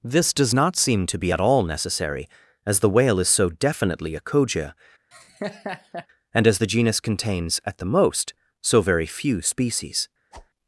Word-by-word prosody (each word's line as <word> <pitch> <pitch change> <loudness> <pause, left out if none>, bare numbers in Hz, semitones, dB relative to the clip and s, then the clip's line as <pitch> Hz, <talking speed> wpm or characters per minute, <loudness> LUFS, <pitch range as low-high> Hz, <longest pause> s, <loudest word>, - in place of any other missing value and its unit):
This 160 +8 +2
does 135 -4 +2
not 155 +7 +2
seem 110 - +2
to - - -2
be 90 - -3
at 90 - -1
all 130 +5 +3
necessary, 80 -3 -4 0.4
as 105 -1 +3
the 110 - +2
whale 120 0 +3
is 90 0 0
so 90 - +5
definitely 85 - -3
a - - -9
Kogia, 140 -6 -1 1.6
and 115 -1 +2
as 110 -4 +5
the 110 - 0
genus 115 +1 +1
contains 95 -6 -3
at - - -8
the - - -9
most - - +1 0.3
so - - +4
very 80 -1 0
few - - -3
species. 120 -3 -2
110 Hz, 165 wpm, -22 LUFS, 90-130 Hz, 1.6 s, so